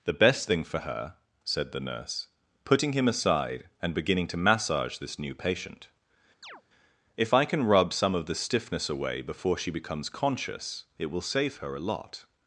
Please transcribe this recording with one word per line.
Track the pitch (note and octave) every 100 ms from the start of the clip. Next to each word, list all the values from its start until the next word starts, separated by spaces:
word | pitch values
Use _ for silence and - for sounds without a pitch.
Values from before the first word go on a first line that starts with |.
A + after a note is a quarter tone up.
"The | -
best | D#2+ A2 C3 -
thing | F2
for | D2 D2+
her," | C#2 A1 A#1 - _ _
said | - - C#2+
the | C2+
nurse, | C2 A#1 - - - _ _ _
putting | - C3+ D3+
him | C#3 B2+
aside | - G2 D#2 B1+ B1+ - _
and | F2
beginning | E2 D#2 F2+ E2+
to | F2
massage | F#2 A2 - D2+ B1+ -
this | C#2+ -
new | C#2+
patient. | C#2 F#2 F2+ - - - _ _ _ _ _ - - _ _ _ _ _ -
"If | A2+
I | B2+
can | C#3+ E3
rub | A2+ G2+ F2+
some | - G2
of | F#2 D#2+
the | D#2+
stiffness | - A#2+ - E2 -
away | C#2+ C2+ B1+
before | C2 D#2 F#2 F2
she | -
becomes | D#2+ - D#2 -
conscious | - C#3 C3 - - - - - -
it | D#2
will | F2 -
save | C3+ C#3+ -
her | C#2+
a | C#2
lot. | F2+ G2+ - - - _